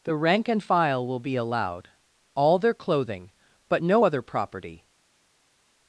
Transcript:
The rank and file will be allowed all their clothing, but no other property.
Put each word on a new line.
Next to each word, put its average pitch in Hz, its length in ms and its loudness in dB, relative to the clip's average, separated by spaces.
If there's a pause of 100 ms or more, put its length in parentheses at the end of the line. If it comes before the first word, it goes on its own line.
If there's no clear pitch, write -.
The 160 120 -2
rank 165 320 2
and 220 160 0
file 147 440 2
will 127 140 -6
be 131 160 -6
allowed 117 540 -4 (440)
all 151 240 4
their 226 160 0
clothing, 117 580 -4 (360)
but 165 160 0
no 202 240 4
other 147 200 2
property. 92 640 -8 (1040)